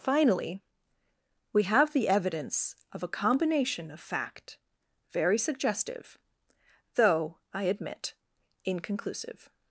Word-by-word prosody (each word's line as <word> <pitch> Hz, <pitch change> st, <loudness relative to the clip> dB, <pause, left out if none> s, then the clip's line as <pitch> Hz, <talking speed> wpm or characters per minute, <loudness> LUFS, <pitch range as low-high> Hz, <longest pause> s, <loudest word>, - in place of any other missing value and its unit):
Finally, 245 Hz, -, +3 dB, 0.9 s
we 210 Hz, -, +6 dB
have 265 Hz, +10 st, +5 dB
the 270 Hz, -9 st, +2 dB
evidence 185 Hz, -5 st, +1 dB, 0.2 s
of -, -, -9 dB
a -, -, -2 dB
combination 265 Hz, -, +1 dB
of 155 Hz, -, -14 dB
fact -, -, -6 dB, 0.5 s
very 195 Hz, +4 st, +3 dB
suggestive, 310 Hz, -, -2 dB, 0.8 s
though, 165 Hz, -8 st, +4 dB, 0.2 s
I 195 Hz, 0 st, -3 dB
admit, 190 Hz, +3 st, -3 dB, 0.5 s
inconclusive. 200 Hz, -, -5 dB
210 Hz, 100 wpm, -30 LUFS, 180-280 Hz, 0.9 s, we